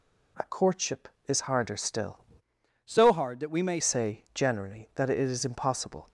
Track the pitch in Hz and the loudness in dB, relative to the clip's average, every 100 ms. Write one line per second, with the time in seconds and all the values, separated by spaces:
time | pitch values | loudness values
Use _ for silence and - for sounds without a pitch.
0 | _ _ _ - - - 190 180 - - | _ _ _ -10 -10 0 0 0 -6 -8
1 | - _ - 135 - 127 107 101 - 113 | -12 _ -4 -4 0 -2 0 -4 -4 -4
2 | 98 - _ - _ _ _ _ - 220 | -6 -10 _ -20 _ _ _ _ -2 8
3 | 233 165 131 123 151 160 185 170 - 127 | 8 8 -2 -4 -4 0 0 0 0 0
4 | 110 110 _ - 135 110 98 107 110 - | -2 -4 _ 0 0 0 -6 -14 -12 -4
5 | 131 110 131 123 131 120 131 127 - 78 | 0 0 0 -2 -4 -2 -2 -2 -8 -12
6 | - | -16